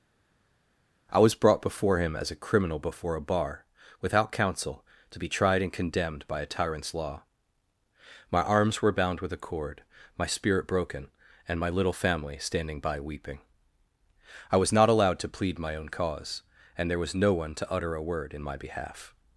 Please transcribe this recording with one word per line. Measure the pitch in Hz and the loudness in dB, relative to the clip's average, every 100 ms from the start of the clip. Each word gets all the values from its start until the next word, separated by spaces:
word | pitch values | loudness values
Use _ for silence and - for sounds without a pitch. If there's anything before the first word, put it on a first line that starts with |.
| _ _ _ _ _ _ _ _ _ _ _ | _ _ _ _ _ _ _ _ _ _ _
I | 92 | 6
was | 110 | 6
brought | - 107 101 | 8 6 6
before | 101 - 101 87 | 0 0 2 4
him | 85 78 | 2 -2
as | 85 | -6
a | 82 | -8
criminal | - 107 90 76 | 2 2 2 -2
before | 82 - 87 80 | -4 -4 -4 -4
a | |
bar, | 76 90 73 - _ _ - - | -2 0 0 -6 _ _ -20 -6
without | 92 107 110 | 2 2 2
counsel, | - 98 87 76 69 _ _ _ | 0 0 0 -6 -8 _ _ _
to | - | -10
be | 82 | -6
tried | - 98 95 | 2 4 4
and | 92 | 0
condemned | - 90 95 82 73 - | -2 -2 0 -2 -6 -8
by | 76 | -6
a | 76 | -6
tyrant's | - 85 78 - | -4 -2 -4 -6
law. | 82 76 71 _ _ _ _ _ _ _ _ - - _ | -6 -6 -8 _ _ _ _ _ _ _ _ -20 -20 _
My | 87 | 0
arms | 85 104 107 - | 4 4 4 2
were | 107 | 2
bound | 95 90 87 | 2 0 -2
with | 90 | -6
a | 87 | -8
cord, | - 82 73 71 _ - - - | -8 -6 -8 -10 _ -20 -18 -6
my | 85 | -4
spirit | - 110 95 - | -2 0 0 0
broken, | 92 87 82 69 _ _ - - | -2 -2 -8 -12 _ _ -16 -6
and | 85 | -2
my | 85 | 0
little | 90 90 | 2 0
family | - 95 85 73 78 | 0 0 0 -4 -8
standing | - 87 78 73 | -4 -4 -4 -6
by | 78 73 | -4 -4
weeping. | 71 76 - 73 _ _ _ _ _ _ _ _ - - - | -8 -10 -12 -14 _ _ _ _ _ _ _ _ -20 -20 0
I | 95 | 2
was | 92 | 4
not | 107 110 | 6 6
allowed | 110 98 87 | 6 4 2
to | - | -6
plead | - 95 85 | -4 -4 -2
my | 80 78 | -6 -6
own | 78 | -8
cause, | - 85 73 - - _ _ - - | -4 -4 -4 -10 -12 _ _ -16 -4
and | 87 | 0
there | 87 | 0
was | 82 | 0
no | 95 101 | 2 4
one | 87 78 | 4 -2
to | 78 - | -6 -4
utter | 92 85 | -4 -2
a | 80 | -4
word | 80 82 71 | -4 -6 -6
in | 73 | -8
my | 73 69 | -8 -8
behalf. | - - - - - _ _ | -10 -10 -12 -14 -20 _ _